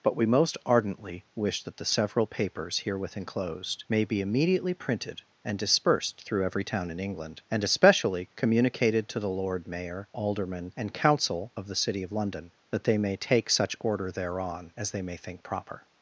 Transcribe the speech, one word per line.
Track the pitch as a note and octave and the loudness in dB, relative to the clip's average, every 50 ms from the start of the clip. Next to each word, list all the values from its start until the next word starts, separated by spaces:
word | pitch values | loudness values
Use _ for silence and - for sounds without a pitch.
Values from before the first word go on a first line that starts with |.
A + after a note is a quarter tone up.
| - | 0
"But | - - | 0 2
we | - A#2 | 2 2
most | A2 A#2+ C#3 E3 E3 - - _ | 4 4 4 4 2 0 -8 _
ardently | - B2 A#2+ G#2+ G#2 F2+ - G#2+ F#2+ F2 F#2 _ _ _ | 4 4 4 4 2 -6 -6 -8 -10 -10 -12 _ _ _
wish | A#2 G#2 G2+ - - - | -2 -2 -2 -2 -4 -8
that | F#2+ - | -10 -12
the | - G2+ | -6 -4
several | - - - G#2+ G#2 - A#2+ A2 | -2 0 0 0 0 2 0 0
papers | - - - G#2+ F2+ _ - E2 F2+ - - | 0 0 -4 -4 -2 _ -8 -8 -6 -6 -4
herewith | - G#2+ G2 G2 G2 F2+ - | -4 -2 -4 -2 -4 -6 -6
enclosed | G#2+ F2+ - - G#2 F#2+ E2+ D#2+ F2+ F#2 - - - - | -8 -10 -6 -6 -4 -4 -4 -6 -8 -8 -8 -8 -10 -2
may | _ A2+ A2 A2 | _ 2 2 2
be | G#2 A2+ G2+ | 2 0 0
immediately | F#2+ G2 G#2+ C3 D#3 F3+ F#3 F3+ - F3+ F3+ | 0 2 2 2 4 4 2 2 0 -2 -4
printed | _ - - B2 G2+ - - E2 - _ _ _ _ _ | _ -2 -2 -2 -2 -4 -10 -12 -16 _ _ _ _ _
and | A#2+ G#2 | -6 -4
dispersed | G2 G#2+ G2 - - _ F3 C3+ E2 - - - - - | -2 0 0 0 2 _ 2 2 2 0 -6 -10 -10 -8
through | - A2+ G2 F#2 | -4 -2 0 0
every | F#2 - G2+ G2 | 0 -2 -4 -4
town | - - G2+ F2+ F2 | -2 -2 -2 -2 -4
in | E2 F2 | -4 -4
England, | F#2+ G2+ F#2+ E2 D#2+ D#2+ D2+ - _ _ | -4 -4 -4 -6 -8 -10 -12 -16 _ _
and | A2 A2 G2+ | -2 0 2
especially | F#2+ - - - G3 F#3 - - G#2+ F#2 F2+ F2+ _ _ | 0 4 8 10 10 10 8 2 0 0 0 -4 _ _
communicated | - - A2+ A2+ A#2 B2 B2+ - - B2+ A2+ A2 A2 G#2+ - | 0 2 4 6 6 4 4 2 2 2 4 4 2 0 0
to | - A#2 | -4 -2
the | G#2 G2 | -2 -2
lord | F#2 F#2+ F#2+ F#2+ F#2 F2+ E2+ | -2 0 0 -2 -2 -4 -4
mayor, | F2 F2 F2 F2+ F2 F2 F#2+ G2+ _ - | -6 -6 -6 -6 -6 -8 -8 -10 _ -6
aldermen, | - G#2+ G#2 G#2 G#2 F#2+ F#2 F#2 F2 F2 F#2 - | -2 0 0 0 0 -2 -4 -4 -6 -6 -8 -6
and | - A2 G2+ - | -6 -6 -6 -4
council, | - - D3+ D3+ C#3+ - - F#2 E2+ G2 A#2 _ | 2 4 4 4 4 0 -2 -2 -4 -6 -8 _
of | A2 F#2+ | -10 -8
the | G2+ G2 | -6 -4
city | - - B2 G2 G2 | -2 -2 -2 -2 -4
of | F#2 F2 | -4 -4
London, | G#2 G#2+ G#2+ G2+ F2+ D#2 E2 F2 _ _ _ _ | -2 -2 -2 -2 -4 -6 -12 -14 _ _ _ _
that | - G2+ - | -4 0 2
they | B2 A2 | 2 2
may | G#2 G#2 G2 G2 | 2 2 0 -2
take | - - - C3 A#2 - - | -4 0 2 2 2 2 0
such | - - G#2+ - - _ | 0 0 0 -2 -2 _
order | - A2+ G#2 F#2+ F#2+ F#2 | -2 -2 -2 -2 -4 -6
thereon | F2 G2 F2+ F2 F2+ F#2 F#2 F2+ E2+ F2 F2 E2+ _ | -6 -4 -4 -4 -4 -4 -4 -4 -6 -8 -12 -14 _
as | - G#2 G2+ | -8 -8 -6
they | - G2+ | -4 -6
may | F#2 F2+ F2 | -6 -6 -8
think | - - F#2 F2 - _ | -10 -10 -14 -14 -14 _
proper. | - G2 F#2+ - - - - - _ _ _ | -8 -8 -8 -6 -10 -14 -14 -16 _ _ _